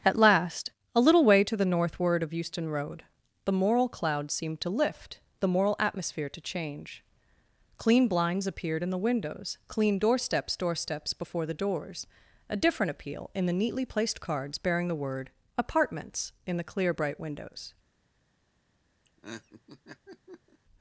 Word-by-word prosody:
At 190 - +4
last, 195 -6 +6 0.2
a 235 - +7
little 325 +5 +8
way 200 -5 +9
to 220 +2 -2
the 200 -2 +2
northward 175 -1 +1
of 165 0 -6
Euston 170 0 -4
Road, 150 +2 -5 0.4
the 195 - +1
moral 215 +7 +3
cloud 150 -9 -3
seemed 160 -1 -3
to 175 - -2
lift, 295 +11 -2 0.2
the 195 - +3
moral 195 +3 +2
atmosphere 185 -7 -2
to 170 - -12
change; 155 -3 -7 0.7
clean 245 +2 +5
blinds 180 0 0
appeared 160 -4 -3
in 175 - -2
the 185 - -2
windows, 200 -4 -2
clean 210 -2 +1
doorsteps 245 +4 +1
doorsteps 165 -3 -2
before 170 -1 -5
the 165 - -4
doors, 195 +5 -4 0.4
a - - -2
different 335 +1 +2
appeal - - -9
in 190 -2 0
the 175 - +1
neatly 235 +7 -1
placed 215 -2 -1
cards 145 -2 -4
bearing 175 -1 0
the 170 - -1
word, 130 -3 -6 0.3
APARTMENTS, 310 +5 -1 0.2
in 180 -1 -2
the 170 - -5
clear 180 -2 -1
bright 150 -2 -3
windows. 150 -2 -10
180 Hz, 145 wpm, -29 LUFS, 165-210 Hz, 0.7 s, way